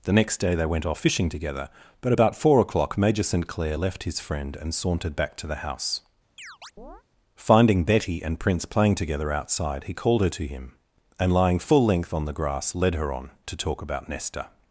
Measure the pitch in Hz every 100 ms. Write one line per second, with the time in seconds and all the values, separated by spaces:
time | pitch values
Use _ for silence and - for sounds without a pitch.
0 | 95 104 110 - 95 85 80 82 80 78
1 | - - 87 78 78 67 69 - - _
2 | 123 117 110 - 156 135 98 87 73 -
3 | 104 107 104 90 85 - 80 76 92 -
4 | 87 - - 73 69 69 78 - 92 85
5 | 80 73 76 - 78 76 76 67 - -
6 | _ _ _ - - - - - 262 403
7 | _ _ _ _ - 110 117 95 80 110
8 | - 82 80 80 - 87 - - 104 95
9 | 78 73 76 73 - - 78 69 85 87
10 | 117 117 92 - 71 65 64 _ _ _
11 | _ - 90 90 92 90 - 147 113 90
12 | 85 82 76 71 76 69 - 87 92 78
13 | 76 65 65 _ - 82 - 73 71 69
14 | 65 73 - 69 - _ _